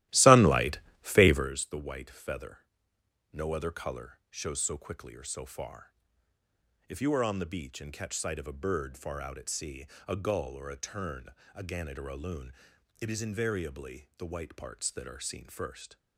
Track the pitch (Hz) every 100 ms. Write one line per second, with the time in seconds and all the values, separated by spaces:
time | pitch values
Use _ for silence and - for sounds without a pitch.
0 | _ - 135 127 92 64 65 - - _
1 | - - 90 69 67 67 - 76 71 67
2 | 67 - - 65 - - _ _ _ _
3 | _ _ _ 76 78 78 82 - - 64
4 | 60 - _ - 82 69 - 73 - -
5 | 62 58 - - 65 - 65 53 - _
6 | _ _ _ _ _ _ _ _ _ 92
7 | 143 143 113 98 82 90 67 - 73 -
8 | 95 - 90 76 71 69 95 87 69 67
9 | - 71 69 69 - - 78 67 69 -
10 | - 101 101 98 65 67 69 69 - 104
11 | 90 65 62 - - - 95 90 76 71
12 | 69 69 87 80 64 - - _ _ _
13 | 110 110 110 104 113 101 78 69 65 65
14 | - - 85 85 78 - 64 55 - -
15 | 62 64 - - - - 80 - - -
16 | _